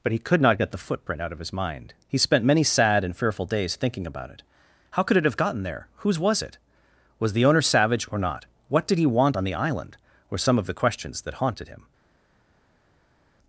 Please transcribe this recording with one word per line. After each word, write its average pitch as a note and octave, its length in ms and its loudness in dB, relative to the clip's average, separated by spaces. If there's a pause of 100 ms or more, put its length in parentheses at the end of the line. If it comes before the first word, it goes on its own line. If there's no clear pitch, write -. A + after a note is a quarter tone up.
But A2+ 80 0
he A2+ 80 -2
could F3 220 0
not A#2 160 6
get G2+ 140 -2
the - 60 -10
footprint - 440 -8
out E2+ 100 -6
of D#2+ 80 -12
his E2 140 -10
mind. D#2+ 400 -8 (140)
He C#3 100 -4
spent B2+ 280 2
many D3+ 180 4
sad G#2+ 400 4
and F2+ 120 -4
fearful G#2+ 300 -2
days G2 300 -4
thinking A2+ 320 -4
about C2 240 -12
it. - 120 -20 (480)
"How F#3 120 -2
could F#3+ 140 2
it E3 80 2
have C#3 120 0
gotten D#3 260 -4
there? E2 240 -8 (100)
Whose G3 220 -2
was G3+ 220 0
it? - 160 -12 (640)
Was A2 140 0
the A#2 120 4
owner D3+ 160 6
savage A2+ 500 2
or G#2 60 -4
not? F2+ 280 -4 (220)
What D#3 200 0
did G3 100 2
he E3 80 2
want B2+ 320 2
on F#2+ 80 0
the F#2 100 -2
island?" G2 440 -6 (320)
were F#2+ 80 -4
some B2+ 200 4
of G2 100 -2
the - 60 -4
questions - 480 -4
that C#2+ 140 -8
haunted - 320 -4
him. - 200 -20 (1600)